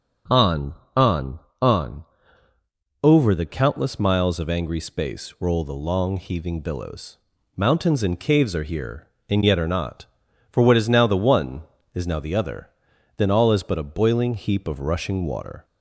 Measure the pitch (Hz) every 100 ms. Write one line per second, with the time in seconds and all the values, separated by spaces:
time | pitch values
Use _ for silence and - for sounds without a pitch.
0 | _ _ - 127 101 80 71 - _ 131
1 | 127 80 67 76 _ _ 127 98 64 71
2 | - _ _ _ _ _ _ _ _ _
3 | 147 160 117 85 85 - 135 - 135 -
4 | 98 92 90 85 78 87 82 82 - -
5 | 73 52 - - 87 85 71 69 78 92
6 | 92 95 - 87 85 82 76 69 50 -
7 | - - _ _ _ - 107 165 175 143
8 | 101 87 - 147 123 85 76 80 60 57
9 | _ _ _ 104 101 90 82 90 67 -
10 | - _ _ _ _ - 120 117 107 120
11 | 117 95 113 120 67 78 - _ _ 90
12 | 87 78 76 98 80 50 - _ _ _
13 | _ - 101 104 117 104 - 80 73 80
14 | 110 117 120 113 - 98 - 69 69 90
15 | - 95 82 55 50 - _ _